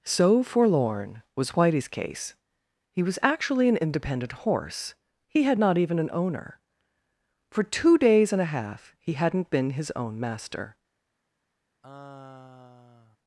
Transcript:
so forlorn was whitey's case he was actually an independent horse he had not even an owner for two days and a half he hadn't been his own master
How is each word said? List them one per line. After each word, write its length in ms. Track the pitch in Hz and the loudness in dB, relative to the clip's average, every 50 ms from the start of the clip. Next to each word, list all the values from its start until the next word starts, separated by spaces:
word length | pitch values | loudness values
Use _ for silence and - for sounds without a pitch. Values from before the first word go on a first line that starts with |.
| _ | _
so 400 | - - - 180 185 220 247 254 | -4 0 2 4 4 4 4 2
forlorn 800 | - - 240 240 220 175 143 127 110 107 101 101 - 104 113 _ _ _ | 0 2 2 4 4 4 2 2 0 -2 -4 -8 -10 -12 -16 _ _ _
was 160 | - 131 - | -4 -4 -2
whitey's 360 | - 175 170 170 160 143 - | 2 2 2 4 2 0 -4
case 480 | - - - 87 78 - - - - - _ _ _ _ _ _ _ _ _ _ _ | -4 -8 -8 -8 -8 -8 -12 -14 -14 -16 _ _ _ _ _ _ _ _ _ _ _
he 120 | _ 185 175 | _ -2 -2
was 140 | 185 185 - | -2 0 0
actually 480 | - 262 302 - - - 277 254 254 247 | 0 0 0 0 -2 -2 2 2 4 4
an 80 | 226 | 4
independent 560 | - 165 160 143 151 - 135 139 127 123 123 - | 2 0 0 -2 -2 -2 -2 -4 -4 -4 -6 -8
horse 640 | - - 226 175 104 76 80 - - - - - _ _ _ _ _ _ | -6 -2 -2 -2 0 -2 -6 -12 -12 -12 -12 -16 _ _ _ _ _ _
he 160 | _ _ 311 277 | _ _ 2 2
had 160 | 269 262 202 | 4 2 4
not 200 | 220 196 175 175 | 4 4 4 2
even 220 | 175 160 170 165 | 2 0 0 -2
an 100 | 160 - | -2 -2
owner 480 | - 170 180 185 151 - - - - _ _ _ _ _ _ _ _ _ _ _ _ _ _ _ _ _ _ _ | -2 -2 -2 -2 -4 -6 -10 -14 -18 _ _ _ _ _ _ _ _ _ _ _ _ _ _ _ _ _ _ _
for 120 | - 214 202 | -4 -4 -2
two 340 | - - - - 330 339 | -2 -4 2 6 6 6
days 340 | 302 269 233 214 214 214 202 | 8 6 6 6 6 4 4
and 100 | 208 190 | 2 -2
a 40 | 180 | -2
half 500 | 160 151 127 110 104 104 - - - _ | -2 -2 -4 -6 -6 -10 -14 -18 -20 _
he 160 | _ _ - 143 | _ _ -8 -4
hadn't 360 | 135 170 165 - 185 175 _ | -2 -2 0 0 -2 -2 _
been 220 | - 139 131 135 | -2 0 0 -2
his 200 | 135 143 156 - - | -4 -6 -8 -6 -6
own 240 | - 120 113 107 110 | -6 -6 -8 -6 -6
master 580 | 123 117 113 110 - - - - 101 104 104 _ _ _ _ _ _ _ _ _ _ _ _ _ _ _ _ _ _ _ _ _ _ 135 139 143 143 139 139 135 135 135 135 131 131 131 127 127 127 123 123 123 123 120 120 117 117 113 110 _ _ | -6 -6 -8 -8 -12 -12 -12 -12 -12 -12 _ _ _ _ _ _ _ _ _ _ _ _ _ _ _ _ _ _ _ _ _ _ _ -20 -20 -20 -18 -18 -18 -18 -20 -20 -20 -20 -20 -20 -20 -20 -20 -20 -20 -20 -20 -20 -20 _ _ _ _ _ _